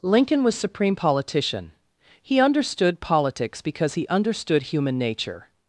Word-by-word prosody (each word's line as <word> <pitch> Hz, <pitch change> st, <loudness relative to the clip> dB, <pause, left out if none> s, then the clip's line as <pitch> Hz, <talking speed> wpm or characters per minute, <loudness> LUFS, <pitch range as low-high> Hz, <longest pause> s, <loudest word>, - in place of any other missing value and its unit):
Lincoln 260 Hz, +9 st, +4 dB
was 230 Hz, -3 st, +3 dB
supreme 205 Hz, -3 st, -1 dB
politician. 140 Hz, -, -1 dB, 0.5 s
He 270 Hz, -1 st, +2 dB
understood 260 Hz, -, +2 dB
politics 135 Hz, -7 st, -1 dB
because 155 Hz, 0 st, -3 dB
he 165 Hz, -, -3 dB
understood 185 Hz, -5 st, 0 dB
human 140 Hz, -2 st, -2 dB
nature. 115 Hz, -3 st, -5 dB
170 Hz, 125 wpm, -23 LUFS, 140-225 Hz, 0.5 s, Lincoln